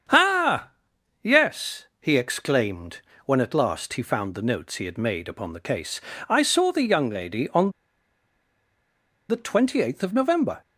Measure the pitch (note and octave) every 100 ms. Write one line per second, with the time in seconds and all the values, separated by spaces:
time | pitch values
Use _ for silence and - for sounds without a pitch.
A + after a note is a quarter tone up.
0 | - E4 F#4+ F#4+ D#4+ E3 - _ _ _
1 | _ _ G#3 C#4+ D4+ - - - - _
2 | - C#3 B2 - - C3+ G#2+ F#2 E2+ -
3 | _ - - C3+ A#2 D#3 A#2 E2 - -
4 | A2+ A#2+ G2 F#2 A2+ G#2 F2 - F#2 F2
5 | A2+ F2+ - F2 F2+ E2 - G#2+ - -
6 | - - - A#3+ D4 - F#4 E4+ A#3+ E3+
7 | C3 G2+ F2 G#2+ C#3 E3+ G3 - _ _
8 | _ _ _ _ _ _ _ _ _ _
9 | _ _ - A3+ - G3+ B3+ C4+ B2 C#3
10 | F#3 A3+ C4 E4+ A3 - _